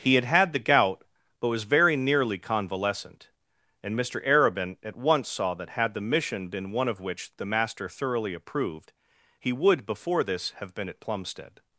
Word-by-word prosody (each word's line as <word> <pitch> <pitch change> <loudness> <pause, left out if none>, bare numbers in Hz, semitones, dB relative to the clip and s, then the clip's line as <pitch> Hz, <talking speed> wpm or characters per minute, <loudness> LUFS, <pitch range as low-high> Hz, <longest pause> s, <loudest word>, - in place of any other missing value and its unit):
He 130 0 +6
had 125 -1 +4
had 175 +7 +6
the 140 - 0
gout 95 -4 +4 0.4
but 120 - 0
was 115 -2 -2
very 150 +8 +6
nearly 130 -7 +1
convalescent, 100 -1 -4 0.5
and 100 +2 -4
Mister 125 +1 -2
Arabin 135 -10 +3
at 110 -1 -10
once 145 +1 +2
saw 90 - -2
that 90 0 -11
had 115 -3 -1
the - - -6
mission 105 - -1
been 95 +1 -7
one 125 +4 0
of 110 -5 -2
which 95 -1 -7
the - - -7
master 110 +2 -1
thoroughly 120 -7 -3
approved, 80 -2 -6 0.5
he 125 - -2
would 175 - +3
before 110 - -1
this 90 -2 -4
have 95 -3 -11
been 100 -2 -6
at - - -13
Plumstead. 95 -4 -8
110 Hz, 185 wpm, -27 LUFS, 95-130 Hz, 0.5 s, He